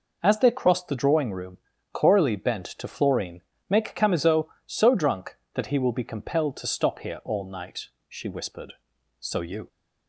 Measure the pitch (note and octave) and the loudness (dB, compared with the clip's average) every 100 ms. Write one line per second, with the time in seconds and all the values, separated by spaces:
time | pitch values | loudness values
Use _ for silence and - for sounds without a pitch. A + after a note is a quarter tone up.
0 | _ _ F3+ G#3+ B3 B3 F3+ F3 - B2+ | _ _ 2 4 4 4 2 2 -2 0
1 | C#3 D3+ B2+ F#2 F#2 F2+ _ _ _ - | 2 2 0 -4 -8 -12 _ _ _ 2
2 | D#3 G3+ C#3+ G2+ B2 G#2+ - - - - | 6 6 4 0 -2 -4 -8 -12 -12 0
3 | C#3 B2+ F2+ F2 _ _ _ G#3 A3 - | 2 2 -2 -10 _ _ _ 0 0 0
4 | G#3 E3+ E3 D#3+ D#3 _ - - A3+ A#3+ | 0 2 2 2 -2 _ -14 2 4 4
5 | D3 F#2+ - - _ - - C#3+ B2+ B2 | 0 -2 -8 -18 _ -8 -2 0 0 -2
6 | A#2+ A2+ - E3 D3+ - - - D3 - | -6 -8 -4 -2 -2 -6 -8 -2 -2 -2
7 | G2+ E2+ - G#2 F#2+ F#2+ F2+ - - _ | -10 -8 -4 -6 -4 -10 -10 -12 -16 _
8 | _ - G2+ F2+ - - C#2+ - _ _ | _ -10 -8 -8 -10 -12 -14 -16 _ _
9 | _ _ - - E2+ G2+ A2+ _ _ _ | _ _ -8 -6 -6 -8 -10 _ _ _